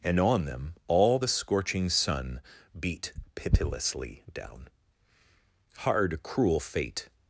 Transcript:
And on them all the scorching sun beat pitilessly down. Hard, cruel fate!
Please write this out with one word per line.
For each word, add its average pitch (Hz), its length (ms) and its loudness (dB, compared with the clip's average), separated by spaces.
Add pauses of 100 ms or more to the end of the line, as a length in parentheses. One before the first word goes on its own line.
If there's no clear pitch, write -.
And 87 160 2
on 98 260 4
them 67 300 -8 (120)
all 107 320 6
the 127 120 0
scorching 95 600 -2
sun 64 520 -2 (380)
beat 85 340 -6 (220)
pitilessly - 960 0
down. 53 360 -14 (1080)
Hard, 98 440 0
cruel 87 380 2
fate! - 500 -6 (200)